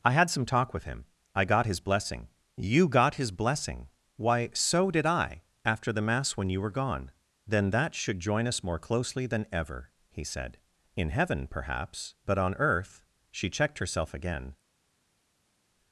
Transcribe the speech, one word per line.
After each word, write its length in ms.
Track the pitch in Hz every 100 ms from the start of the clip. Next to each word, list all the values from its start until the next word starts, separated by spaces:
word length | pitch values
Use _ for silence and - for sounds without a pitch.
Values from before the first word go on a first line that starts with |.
I 80 | 120
had 180 | 143 175
some 160 | 147 120
talk 280 | 123 127
with 120 | 82 -
him. 200 | 58 - _ _ 98
I 80 |
got 220 | 95 104 110
his 160 | 87
blessing."" 480 | - 98 - 64 57 _ _ -
You 320 | 95 135 180
got 280 | 123 131 147
his 160 | 120
blessing! 580 | 90 110 147 - 60 - _ _ -
Why, 340 | 110 120 117
so 360 | - - 175 190
did 160 | 160 151
I, 360 | 170 71 - _ _ 110
after 260 | 110 -
the 100 | 107
mass 360 | 107 120 139 -
when 100 | 95
you 140 | 92
were 100 | 104
gone."" 400 | 95 135 73 65 _ _ _ -
Then 240 | 107 98
that 220 | 110 156
should 260 | - - 95
join 280 | 95 104 120
us 160 | -
more 160 | 90 82
closely 460 | - 117 123 131 127
than 200 | 110 107
ever," 400 | 87 80 64 - _ _
he 140 | -
said." 340 | 73 - 64 - _ _ _ -
In 140 | 80
Heaven, 400 | 101 180 85 67
perhaps, 680 | - - 62 80 - - _ -
but 120 | 98
on 160 | 92 101
earth" 440 | 147 90 98 - _ _ _
She 180 | - 95
checked 300 | - 151 -
herself 340 | 95 90 80
again. 400 | 76 87 78 65 - _ _ _ _ _ _ _ _ _ _ _ _ _